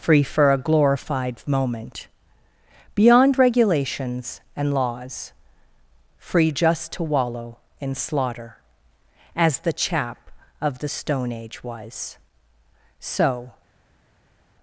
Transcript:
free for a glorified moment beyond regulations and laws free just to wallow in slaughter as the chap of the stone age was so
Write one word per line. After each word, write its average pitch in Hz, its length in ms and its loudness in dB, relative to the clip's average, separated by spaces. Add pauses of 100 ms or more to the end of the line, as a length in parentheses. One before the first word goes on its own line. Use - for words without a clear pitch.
free 151 220 4
for 143 280 4
a 139 60 4
glorified 139 880 0
moment 127 600 -4 (880)
beyond 247 420 6
regulations 165 1040 2 (140)
and 143 180 -2
laws 127 580 -4 (880)
free 160 340 2
just 160 420 0
to - 100 -6
wallow 120 560 -2 (200)
in 139 140 -4
slaughter 120 640 -4 (800)
as 165 240 2
the 170 140 -2
chap - 580 -6 (280)
of 139 200 -4
the 147 100 -6
stone 127 460 -4
age 113 300 -12
was 113 520 -12 (840)
so 127 580 -4 (1080)